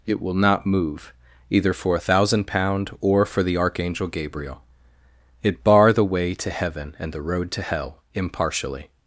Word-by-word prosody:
It 105 -1 -2
will 95 - -4
not 100 +1 +3
move 90 -6 -2 0.4
either 100 -2 +3
for 90 -1 -1
a - - -1
thousand 100 +4 +3
pound 95 0 -1
or 100 +1 +4
for 95 - -1
the 90 -1 -1
Archangel 90 0 -2
Gabriel. 75 -4 -8 0.8
It - - -1
bar 105 +1 +9
the 110 -1 +3
way 90 -2 -1
to - - -5
Heaven 80 -4 -6
and 80 -1 -7
the 75 -1 -8
road 90 +3 -4
to - - -4
Hell - - -6
impartially. 90 -2 -4
90 Hz, 170 wpm, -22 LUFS, 85-100 Hz, 0.8 s, bar